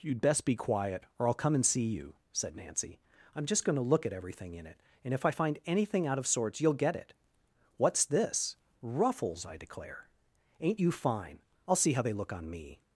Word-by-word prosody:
"You'd 135 -8 -3
best 145 +1 +4
be 130 - +2
quiet, 100 -3 -2
or 120 - +2
I'll 120 - +3
come 150 0 +1
and 130 -4 +3
see 125 -2 +5
you," 110 -3 -6 0.2
said - - -2
Nancy; - - -5 0.4
"I'm 150 - -4
just 210 +7 +2
going 185 - +2
to 135 - 0
look 155 +6 +3
at - - -4
everything 90 -1 -11
in 85 -1 -14
it, 80 - -19 0.2
and 130 - -4
if 130 +5 -3
I 170 - +5
find 155 -1 -1
anything 195 -1 +1
out 135 0 0
of 135 - -4
sorts, 115 -4 +1
you'll 155 0 +4
get 140 - +1
it. - - -12 0.6
What's - - +5
this? - - +1 0.2
ruffles, 200 - -1
I - - -13
declare! - - -14 0.5
ain't 185 +6 0
you 175 -1 +4
fine! 105 - -4 0.2
I'll 185 - +4
see 175 -4 +5
how 125 - +1
they 120 -3 -2
look 100 0 -6
on 80 -5 -10
me. 80 -4 -13
130 Hz, 220 wpm, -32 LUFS, 105-160 Hz, 0.6 s, see